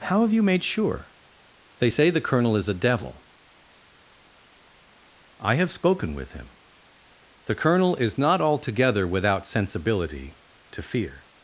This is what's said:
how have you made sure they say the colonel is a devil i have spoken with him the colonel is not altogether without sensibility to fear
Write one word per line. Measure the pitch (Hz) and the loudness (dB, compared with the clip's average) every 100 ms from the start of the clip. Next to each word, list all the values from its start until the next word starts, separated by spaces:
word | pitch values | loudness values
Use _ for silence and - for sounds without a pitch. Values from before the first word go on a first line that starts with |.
how | - 196 | 0 2
have | 233 | 4
you | 226 | 4
made | 202 185 | 4 2
sure | - - 190 76 - - - - - - _ - | 0 -2 -2 -2 -10 -20 -20 -20 -20 -20 _ 0
they | 120 | 0
say | 127 160 | 4 2
the | 160 | 2
colonel | - 127 120 107 | 0 2 2 2
is | 95 | 0
a | |
devil | 92 120 120 64 - - - _ - _ - _ _ _ - - - - - - - - - - - - - | 0 0 0 -4 -16 -20 -20 _ -20 _ -20 _ _ _ -20 -20 -20 -20 -20 -20 -20 -20 -20 -20 -20 -20 -6
i | 107 131 | 0 0
have | 180 | 0
spoken | - 170 185 82 | 0 0 0 -2
with | 71 65 | -6 -10
him | - 60 - - - _ _ - - - _ - | -14 -18 -20 -20 -20 _ _ -20 -20 -20 _ -6
the | 110 | -2
colonel | 156 180 185 170 | 2 2 2 2
is | 117 120 | -2 0
not | 143 180 | 0 2
altogether | 156 147 - 107 127 104 90 | 2 0 -2 0 2 2 0
without | 95 101 95 - | 0 0 0 -2
sensibility | 113 98 101 82 104 78 69 69 - - - - | -2 -2 -2 -2 0 -2 -6 -14 -18 -20 -20 -16
to | - | -14
fear | - 127 80 - - _ | -6 -4 -6 -10 -20 _